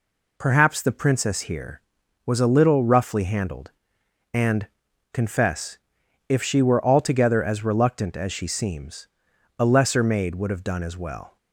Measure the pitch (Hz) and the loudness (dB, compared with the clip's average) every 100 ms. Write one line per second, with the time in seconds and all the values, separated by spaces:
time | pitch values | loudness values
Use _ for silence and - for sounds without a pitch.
0 | _ _ _ _ 139 135 151 - 135 - | _ _ _ _ 0 4 4 2 -4 0
1 | 143 131 110 95 - 78 64 73 _ _ | 0 0 -2 -6 -6 -8 -10 -16 _ _
2 | _ _ - 120 120 135 156 143 117 123 | _ _ -4 0 4 6 6 4 6 4
3 | - 107 92 107 92 65 76 _ _ _ | 4 -4 -2 -2 -4 -8 -14 _ _ _
4 | _ _ _ 120 117 107 98 _ _ _ | _ _ _ -2 0 0 -4 _ _ _
5 | _ - 113 - 107 73 - - _ _ | _ -4 -2 0 0 0 -12 -16 _ _
6 | _ _ _ 131 - 139 127 120 123 139 | _ _ _ -4 0 2 4 2 4 2
7 | 143 127 120 113 98 107 110 107 120 - | 2 0 2 2 -2 -4 -2 0 0 0
8 | 98 78 92 - 87 - 107 78 71 - | -8 -6 -8 -8 -8 -6 -6 -6 -12 -18
9 | - _ _ _ _ - 120 131 131 127 | -20 _ _ _ _ -2 2 4 4 0
10 | 113 107 92 90 101 95 95 90 85 87 | 0 0 -2 -4 -6 -6 -6 -6 -6 -8
11 | 85 58 50 _ _ | -10 -10 -16 _ _